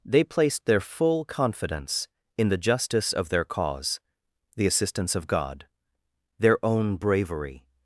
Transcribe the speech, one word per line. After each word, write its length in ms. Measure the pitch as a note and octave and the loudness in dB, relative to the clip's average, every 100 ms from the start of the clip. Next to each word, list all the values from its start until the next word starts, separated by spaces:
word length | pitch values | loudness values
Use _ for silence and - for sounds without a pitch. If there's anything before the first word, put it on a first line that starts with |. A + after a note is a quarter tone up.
They 200 | - C3+ | 4 2
placed 420 | D#3+ - D3+ - | 4 2 0 0
their 140 | - G#2 | 2 2
full 460 | - - D#3+ E3 | 0 0 2 2
confidence 800 | D#3 - B2+ - D#2+ D2+ C#2 - - _ _ - | -4 -2 -2 -2 -6 -6 -6 -6 -8 _ _ -2
in 120 | G#2+ | 0
the 80 | F#2 | 2
justice 560 | G2 B2 - A2+ - | 2 0 0 -2 0
of 160 | - F2+ | -4 0
their 160 | F2 | -2
cause, 540 | E2 - D#2+ C#2 C2+ - _ _ _ _ _ | -2 -2 -2 -2 -6 -8 _ _ _ _ _
the 120 | - G2 | -2 0
assistance 480 | - G2+ - F2+ | 0 -2 -2 -2
of 120 | F#2+ E2 | -4 -2
God, 400 | F2 C#2 C#2 - _ _ _ _ _ _ _ | -2 -2 -10 -18 _ _ _ _ _ _ _
their 180 | A2 - | 4 4
own 320 | A2 A2+ G#2+ F#2 | 2 0 0 0
bravery. 680 | G#2 G2 F#2 D#2+ C#2+ B1+ _ _ | 2 2 0 -6 -8 -12 _ _